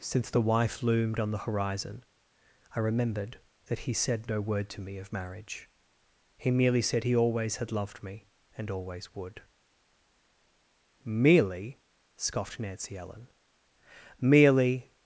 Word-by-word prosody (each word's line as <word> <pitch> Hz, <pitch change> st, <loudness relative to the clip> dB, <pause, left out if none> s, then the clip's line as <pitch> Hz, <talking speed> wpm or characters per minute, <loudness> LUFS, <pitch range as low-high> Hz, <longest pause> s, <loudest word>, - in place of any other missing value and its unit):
Since 125 Hz, -3 st, -2 dB
the 120 Hz, -, +3 dB
wife 115 Hz, +3 st, +1 dB
loomed 115 Hz, -1 st, +1 dB
on 105 Hz, -1 st, -1 dB
the 105 Hz, -, -3 dB
horizon, 100 Hz, +1 st, -5 dB, 0.7 s
I -, -, -3 dB
remembered 110 Hz, 0 st, -2 dB, 0.3 s
that -, -, -4 dB
he -, -, -5 dB
said 115 Hz, -1 st, -1 dB
no 110 Hz, -1 st, -2 dB
word 105 Hz, -1 st, -3 dB
to -, -, -10 dB
me 100 Hz, 0 st, -11 dB
of 95 Hz, +2 st, -13 dB
marriage; 95 Hz, +2 st, -9 dB, 0.7 s
he -, -, -2 dB
merely 125 Hz, -1 st, +3 dB
said 115 Hz, 0 st, 0 dB
he 125 Hz, 0 st, +1 dB
always 115 Hz, -2 st, +1 dB
had 115 Hz, -2 st, -7 dB
loved 105 Hz, -2 st, -5 dB
me 100 Hz, +1 st, -13 dB, 0.3 s
and 105 Hz, -2 st, -7 dB
always 90 Hz, -1 st, -9 dB
would" 90 Hz, -2 st, -12 dB, 1.6 s
"Merely?" 115 Hz, -, +4 dB, 0.4 s
scoffed -, -, -4 dB
Nancy 100 Hz, -2 st, -8 dB
Ellen. 110 Hz, +7 st, -15 dB, 0.9 s
"Merely!" 130 Hz, -2 st, +6 dB
110 Hz, 135 wpm, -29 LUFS, 100-120 Hz, 1.6 s, Merely